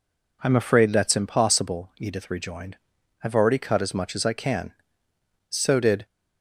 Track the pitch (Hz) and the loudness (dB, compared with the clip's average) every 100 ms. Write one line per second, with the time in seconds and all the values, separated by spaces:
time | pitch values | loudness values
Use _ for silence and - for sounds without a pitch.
0 | _ _ _ _ 135 127 - 120 110 107 | _ _ _ _ 2 2 6 6 6 4
1 | 98 104 101 131 110 - 98 87 92 _ | 0 -2 0 0 2 0 -2 -6 -10 _
2 | 107 95 - 90 92 87 92 - _ _ | -10 -10 -8 -8 -8 -12 -14 -16 _ _
3 | _ _ 113 113 107 131 - 104 95 98 | _ _ -2 2 2 2 0 -2 0 -4
4 | 90 101 113 110 139 107 87 _ _ _ | -6 -4 -4 -4 -4 -4 -6 _ _ _
5 | _ _ _ _ _ - - 135 117 101 | _ _ _ _ _ -4 0 2 2 0
6 | - _ _ _ | -4 _ _ _